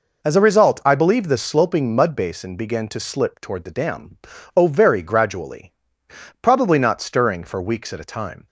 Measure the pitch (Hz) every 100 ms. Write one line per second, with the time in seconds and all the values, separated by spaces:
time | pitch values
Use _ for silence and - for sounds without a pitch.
0 | _ _ 151 160 214 202 180 - 143 139
1 | 165 247 180 127 - 147 175 170 127 113
2 | 165 127 90 - 92 90 110 113 107 117
3 | - - 120 _ - 95 87 85 156 71
4 | 90 - - - - - 175 143 214 107
5 | 82 110 110 98 71 60 - _ _ _
6 | _ - - _ - 254 226 151 120 -
7 | - 131 120 87 85 98 92 113 - -
8 | 90 117 101 - _